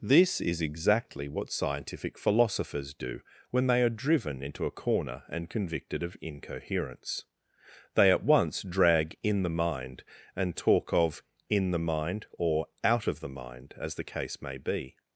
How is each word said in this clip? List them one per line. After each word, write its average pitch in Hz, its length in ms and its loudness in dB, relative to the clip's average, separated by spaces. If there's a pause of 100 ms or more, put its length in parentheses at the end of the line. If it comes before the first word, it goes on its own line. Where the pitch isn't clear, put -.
This 147 380 6
is 82 220 0
exactly 80 640 0
what 82 220 -6
scientific - 640 -6
philosophers 101 800 0
do 62 260 -6 (300)
when 127 160 0
they 123 160 2
are 120 60 2
driven 113 520 -2
into 73 240 -4
a 73 60 -2
corner 73 580 -2
and 85 180 -4
convicted 82 540 -4
of 85 180 -6
incoherence. 73 1040 -8 (680)
They 98 160 6
at 92 140 4
once 110 400 2
drag 85 580 2
in 101 220 0
the 90 60 0
mind 71 540 -2 (320)
and 92 200 -2
talk - 360 4
of 85 300 2 (280)
in 98 200 2
the 87 100 2
mind 82 460 -2 (140)
or 80 260 2 (180)
out 110 220 0
of 78 140 -2
the 78 100 -8
mind 64 480 -12
as 78 160 -6
the 82 100 -8
case - 380 -8
may 67 160 -8
be. 76 380 -6 (200)